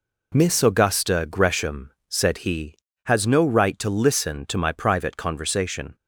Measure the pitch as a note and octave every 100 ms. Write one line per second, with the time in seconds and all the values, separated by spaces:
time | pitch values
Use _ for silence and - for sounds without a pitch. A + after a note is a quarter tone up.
0 | _ _ _ C3+ E3+ - A#2+ G2 G2+ -
1 | - F2 D#2 F2 F#2 - E2 C#2+ C2+ _
2 | _ - F#2+ D#2 G2 E2 D2+ _ _ _
3 | - A#2 G#2 C#3 D#3+ A2+ G2 - A2 G2+
4 | C3 - - D2 C#2+ G2 E2 - A2 F#2
5 | D#2+ - F2 D2+ D#2 G2+ F#2 - C#2 -